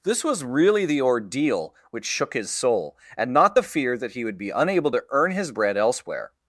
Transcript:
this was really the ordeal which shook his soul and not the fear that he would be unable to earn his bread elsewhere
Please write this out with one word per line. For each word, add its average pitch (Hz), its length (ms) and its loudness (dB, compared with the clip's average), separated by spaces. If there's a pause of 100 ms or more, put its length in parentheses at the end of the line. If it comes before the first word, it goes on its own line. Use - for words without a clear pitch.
this 226 200 -2
was 254 200 -2
really 175 440 2
the 147 120 0
ordeal 120 760 0 (160)
which 113 140 -10
shook - 280 -4
his 107 160 -4
soul 104 480 -2 (180)
and 123 160 -2
not 180 240 4
the 240 100 4
fear 127 340 -2
that 113 160 -8
he 120 100 -8
would 107 140 -6
be 101 120 -8
unable 151 440 0
to 123 180 2
earn 156 220 2
his 185 200 -4
bread 104 280 0
elsewhere 85 560 -2 (160)